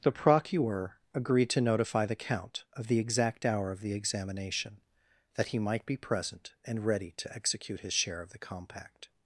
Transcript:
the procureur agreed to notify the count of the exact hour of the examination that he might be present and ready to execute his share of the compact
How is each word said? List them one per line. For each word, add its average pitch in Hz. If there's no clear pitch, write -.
the 147
procureur 135
agreed 127
to 135
notify 113
the 113
count -
of 110
the 117
exact 113
hour 101
of 95
the 104
examination 98
that -
he 120
might 107
be 139
present -
and 113
ready 98
to -
execute -
his 92
share 87
of 87
the -
compact -